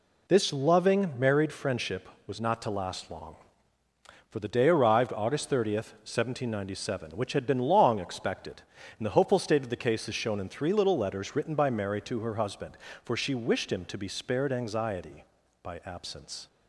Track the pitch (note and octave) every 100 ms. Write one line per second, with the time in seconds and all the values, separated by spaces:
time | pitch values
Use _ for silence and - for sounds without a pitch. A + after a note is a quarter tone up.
0 | _ _ _ F#3+ - C#3 C#3 F3 F3+ G3
1 | F#3+ B2 C3+ C#3+ D#3 - C#3 A#2+ - F#2+
2 | - - - G2+ A2+ A2+ A#2 G2+ F#2 F#2
3 | - E2+ E2 - _ _ _ _ _ _
4 | - - _ A2 G2 A#2+ C3+ E3+ B2+ B2
5 | B2+ G#2 G#2+ C#3+ - C3+ A2 G#2+ - -
6 | - - A#2 B2 B2 G#2+ F#2+ F#2+ - F#2+
7 | D#2+ F2 B2+ D3 B2 B2+ B2+ G3+ D3 G#2+
8 | F2 - G#2 F#2+ - - _ - - -
9 | G#2+ E3+ F#3 F#3+ - D3 B2+ A#2 B2 A2
10 | - - A#2 G#2 F#2+ - D3 G#3 G3 E3+
11 | F#2+ G2 G2 C#3+ D#3 D3+ C#3+ A2+ G2 G#2
12 | - B2 A2+ G#2+ G#2+ - D#2+ - - -
13 | - A#2 - C3 A#2+ A#3 - G2+ F2 G2+
14 | G2 - - B2+ C#3 B2+ A#2 A2 A2+ F#2
15 | D#2+ - - _ _ _ F#2+ E2+ F#2+ F2
16 | - - C2+ - - _